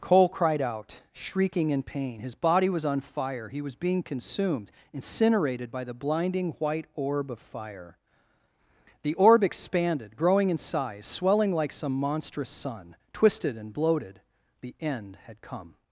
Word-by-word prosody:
Cole 185 Hz, 0 st, +7 dB
cried 160 Hz, -5 st, +1 dB
out, 110 Hz, -5 st, -5 dB
shrieking 185 Hz, -4 st, -1 dB
in 140 Hz, -2 st, 0 dB
pain. 130 Hz, -6 st, -6 dB
His 125 Hz, 0 st, -9 dB
body 180 Hz, +5 st, +3 dB
was 165 Hz, -4 st, -2 dB
on 140 Hz, -1 st, 0 dB
fire. 130 Hz, -4 st, -6 dB
He 145 Hz, -, -7 dB
was 140 Hz, -4 st, -7 dB
being 180 Hz, +3 st, 0 dB
consumed, 145 Hz, -, -3 dB, 0.2 s
incinerated 140 Hz, -, +2 dB
by 130 Hz, +1 st, -6 dB
the 125 Hz, -1 st, -9 dB
blinding 170 Hz, +7 st, -1 dB
white 155 Hz, +1 st, -2 dB
orb 140 Hz, -1 st, -2 dB
of 120 Hz, -, -7 dB
fire. 100 Hz, -7 st, -13 dB, 1.0 s
The 150 Hz, +1 st, -1 dB
orb 220 Hz, +2 st, +9 dB
expanded, 170 Hz, -, 0 dB
growing 190 Hz, +4 st, +4 dB
in 165 Hz, -, +1 dB
size, 110 Hz, -8 st, -3 dB
swelling 195 Hz, +1 st, +2 dB
like 155 Hz, -3 st, -1 dB
some 145 Hz, -3 st, -3 dB
monstrous 140 Hz, 0 st, -3 dB
sun, 95 Hz, -11 st, -6 dB, 0.2 s
twisted 195 Hz, -, +3 dB
and 105 Hz, -1 st, -12 dB
bloated. 150 Hz, -, -1 dB, 0.4 s
The 125 Hz, -, -11 dB
end 120 Hz, -12 st, -5 dB
had -, -, -18 dB
come. -, -, -13 dB
145 Hz, 155 wpm, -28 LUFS, 125-175 Hz, 1.0 s, orb